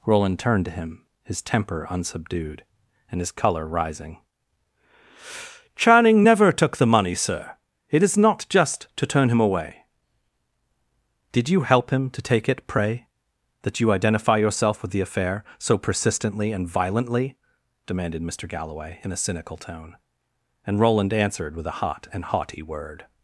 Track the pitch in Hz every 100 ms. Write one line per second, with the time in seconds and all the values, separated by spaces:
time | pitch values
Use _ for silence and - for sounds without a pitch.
0 | - 107 98 92 - 101 87 85 82 82
1 | _ _ - - - 117 98 80 80 90
2 | 87 87 80 87 78 78 _ _ _ _
3 | _ 90 87 - 110 82 78 85 80 76
4 | 76 80 _ _ _ _ _ _ _ _
5 | _ - - - - - _ - 233 233
6 | 233 214 214 220 202 - 156 - 120 113
7 | 92 87 - 85 - - _ _ _ 151
8 | 190 208 214 190 - 202 156 - - -
9 | 135 143 127 117 107 92 80 - _ _
10 | _ _ _ _ _ _ _ _ _ _
11 | _ _ _ 123 123 185 123 127 - 131
12 | 131 - - 117 120 131 - - 104 117
13 | _ _ _ _ _ _ 104 - 113 95
14 | 110 107 - 110 107 - 110 107 98 98
15 | 92 - 92 101 - - - 107 - 95
16 | 113 - 110 101 107 101 87 92 90 107
17 | 123 120 135 - _ _ _ _ - 92
18 | 87 82 82 - 78 80 78 78 78 85
19 | 98 87 - 85 - 80 - 82 80 -
20 | _ _ _ _ _ _ - 101 113 110
21 | 98 110 104 - 78 78 80 - 92 73
22 | - 98 87 90 - - 78 76 73 76
23 | - _